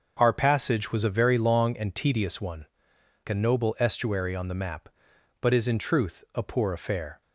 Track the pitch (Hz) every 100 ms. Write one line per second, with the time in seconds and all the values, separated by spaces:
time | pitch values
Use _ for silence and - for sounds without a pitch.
0 | _ - 120 - 139 143 - 113 - 113
1 | 107 98 120 123 113 117 117 117 104 -
2 | 143 120 95 - 95 82 76 _ _ _
3 | _ _ - 101 110 123 113 - 117 -
4 | 113 98 92 92 92 92 92 78 - _
5 | _ _ _ _ 123 123 110 113 - 160
6 | 95 - _ - - 127 101 87 - 95
7 | 76 - _